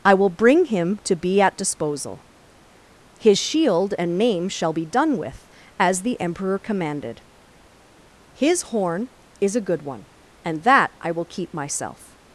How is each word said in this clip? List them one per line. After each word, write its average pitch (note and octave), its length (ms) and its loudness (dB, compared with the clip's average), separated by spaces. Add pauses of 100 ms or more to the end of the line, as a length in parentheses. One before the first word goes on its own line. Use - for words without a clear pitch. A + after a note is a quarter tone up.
I G3 100 8
will G3 160 4
bring B3 360 4
him G3+ 380 -2
to F#3+ 120 0
be F3+ 260 2
at F#3+ 160 2
disposal; D3 680 -6 (920)
his G3+ 200 6
shield G3+ 600 0
and F3 200 -2
name G3 300 0
shall E3+ 240 -2
be E3 160 -4
done C4 320 0
with - 280 -10 (340)
as F#3 220 2
the A#3+ 180 -4
emperor F#3+ 380 -4
commanded: D3 640 -6 (1080)
his E4+ 300 0
horn G3 460 -4 (320)
is G3 160 0
a B3 40 2
good F3+ 220 -2
one, C3 240 -12 (380)
and D#3+ 200 -4
that A#3+ 360 4
I E3+ 120 -4
will E3+ 140 -4
keep - 280 -10
myself. C#3+ 640 -10 (180)